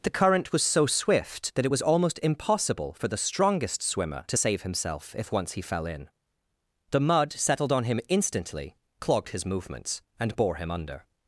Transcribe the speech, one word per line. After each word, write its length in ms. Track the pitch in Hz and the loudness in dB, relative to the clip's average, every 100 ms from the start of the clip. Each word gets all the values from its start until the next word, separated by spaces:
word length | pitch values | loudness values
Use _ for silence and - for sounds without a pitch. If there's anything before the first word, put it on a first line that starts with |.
The 60 | - | -2
current 420 | - 190 185 - | 4 4 4 2
was 120 | - | 0
so 240 | - 165 147 | 2 4 4
swift 640 | - - 151 - - - | 2 2 2 2 -10 -4
that 120 | - | 0
it 60 | 131 | 2
was 120 | 135 | 2
almost 380 | 156 165 175 - | 4 4 4 2
impossible 720 | 156 151 - 214 - - 71 | -2 0 0 0 0 -2 -4
for 140 | - 104 | -4 -4
the 100 | 101 | -2
strongest 640 | - - 196 190 110 - | -4 2 2 2 -2 -4
swimmer 420 | - - 82 69 - | -4 -2 -2 -4 -2
to 100 | - | 0
save 260 | 113 98 | 0 0
himself 520 | 92 87 85 76 - - | -2 -4 -4 -6 -8 -10
if 160 | 110 | -2
once 200 | 104 87 | -2 -2
he 80 | - | -8
fell 260 | - 85 82 | -4 -4 -4
in: 220 | 76 73 _ _ _ _ _ _ _ _ | -8 -12 _ _ _ _ _ _ _ _
the 80 | 139 | 0
mud 320 | 147 170 147 | 4 2 2
settled 400 | - - 139 143 | -2 0 0 2
on 120 | 135 | 2
him 160 | 117 113 - | 2 -2 2
instantly, 680 | 185 202 104 85 78 71 _ _ _ | 0 2 -2 -4 -8 -10 _ _ _
clogged 300 | - 120 - | 0 0 0
his 140 | 95 | -6
movements, 560 | 92 95 - 62 - - _ _ | -4 -4 -4 -10 -8 -10 _ _
and 160 | 117 - | -4 0
bore 180 | 104 | 0
him 160 | 80 85 | 0 -4
under. 340 | 85 76 67 _ _ | -4 -6 -12 _ _